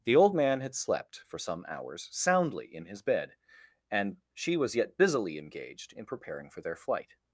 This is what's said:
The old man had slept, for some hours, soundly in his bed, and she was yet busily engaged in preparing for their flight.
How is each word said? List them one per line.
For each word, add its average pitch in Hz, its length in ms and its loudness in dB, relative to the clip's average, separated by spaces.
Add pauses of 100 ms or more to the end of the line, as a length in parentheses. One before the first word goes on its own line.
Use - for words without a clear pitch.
The 117 120 4
old 190 200 8
man 135 280 2
had 131 120 -8
slept, - 460 -2
for - 180 -12
some 85 300 -6
hours, 69 420 -10
soundly 156 640 0
in 82 120 -12
his 98 160 -14
bed, 87 340 0 (540)
and 101 260 -2 (160)
she - 240 -2
was 127 200 0
yet - 200 0
busily 123 420 2
engaged 69 540 -14
in - 140 -14
preparing 73 440 -10
for - 120 -14
their 82 140 -6
flight. - 400 -4 (180)